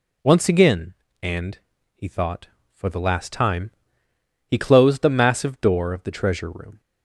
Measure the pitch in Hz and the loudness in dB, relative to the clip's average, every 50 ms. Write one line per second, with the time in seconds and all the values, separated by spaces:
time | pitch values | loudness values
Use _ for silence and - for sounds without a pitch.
0 | _ _ _ _ _ 131 165 180 - - 175 175 190 160 104 82 82 92 - _ | _ _ _ _ _ 4 4 4 4 0 4 4 4 4 4 0 -4 -12 -18 _
1 | _ _ _ _ - 90 87 87 87 95 101 _ _ _ _ _ _ _ _ _ | _ _ _ _ -8 -6 -6 -4 -6 -8 -10 _ _ _ _ _ _ _ _ _
2 | 101 95 _ - 90 82 85 - - _ _ _ _ _ _ _ - 98 87 92 | -12 -10 _ -4 -4 -4 -4 -10 -14 _ _ _ _ _ _ _ -8 -6 -6 -2
3 | 87 92 90 87 - - - - 127 107 90 87 95 110 _ _ _ _ _ _ | -2 -2 -2 -2 -4 -10 -4 -2 -2 -2 -2 -4 -6 -10 _ _ _ _ _ _
4 | _ _ _ _ _ _ _ _ _ _ 131 117 - - 139 127 131 139 139 131 | _ _ _ _ _ _ _ _ _ _ -4 -4 2 6 6 6 6 6 2 2
5 | - 151 135 127 120 123 123 - - 139 131 _ - 107 92 87 85 87 90 90 | -2 0 2 2 2 2 0 -2 -6 -8 -8 _ 0 0 0 0 -2 -4 -6 -8
6 | _ - - - - 98 92 - - 85 85 92 - 104 104 _ _ _ _ _ | _ -12 -8 -4 -2 -2 -2 -4 -8 -12 -12 -14 -18 -20 -20 _ _ _ _ _